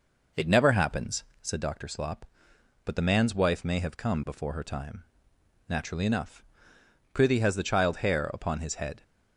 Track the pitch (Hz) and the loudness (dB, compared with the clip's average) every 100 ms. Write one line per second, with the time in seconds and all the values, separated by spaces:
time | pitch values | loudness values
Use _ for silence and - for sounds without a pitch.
0 | _ _ _ - 80 110 143 117 76 69 | _ _ _ -4 4 6 6 4 2 -2
1 | - - - _ - 80 76 73 78 - | -6 -8 -12 _ -8 -4 -4 -6 -10 -6
2 | 76 85 - _ _ _ _ _ - 80 | -6 -8 -14 _ _ _ _ _ -6 0
3 | 87 104 113 95 90 87 87 87 87 - | 2 4 2 2 2 2 -2 -2 -4 -6
4 | 120 82 73 - 73 80 - 71 73 92 | -4 -2 -4 -6 -6 -6 -8 -8 -10 -14
5 | - _ _ _ _ _ - 82 - 82 | -18 _ _ _ _ _ -6 -6 -4 -2
6 | 101 110 - - - _ - - _ _ | 0 0 -4 -16 -20 _ -20 -20 _ _
7 | _ - 135 123 110 98 90 98 90 85 | _ 2 4 6 2 2 0 2 2 2
8 | 104 80 76 - - 76 78 - 73 - | 0 0 -2 -4 -4 -4 -6 -6 -8 -8
9 | _ _ _ | _ _ _